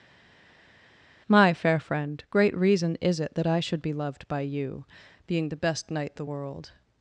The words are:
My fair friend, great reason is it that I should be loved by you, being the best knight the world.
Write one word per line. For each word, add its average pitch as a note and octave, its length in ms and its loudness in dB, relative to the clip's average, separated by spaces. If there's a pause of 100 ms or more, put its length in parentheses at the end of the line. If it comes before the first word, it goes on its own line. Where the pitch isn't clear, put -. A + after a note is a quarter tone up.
(1300)
My G#3 280 8
fair D#3+ 240 2
friend, D3 500 -6
great G3+ 280 4
reason F3+ 440 2
is F3 180 0
it D3+ 160 -4
that E3+ 120 -2
I E3 120 2
should E3 220 -4
be D#3 120 -4
loved D3 360 -8
by C#3+ 120 -4
you, C#3 440 -6 (420)
being D#3+ 220 -2
the D3+ 80 -8
best D#3+ 340 -4
knight D3 260 -6
the D3 80 -8
world. C#3+ 500 -10 (280)